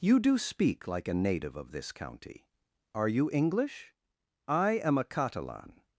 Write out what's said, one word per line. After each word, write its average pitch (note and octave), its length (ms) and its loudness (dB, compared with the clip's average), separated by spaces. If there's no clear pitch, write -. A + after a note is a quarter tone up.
"You A#3 160 6
do C4 200 4
speak - 500 0
like F2+ 220 -4
a - 40 0
native E2 440 0
of C2+ 140 -12
this C#2+ 200 -10
county. - 560 -14
Are A2 160 0
you C3+ 220 2
English?" E3 640 0
"I F#3 240 2
am D3+ 260 2
a B2+ 60 2
Catalan." C#2+ 800 -6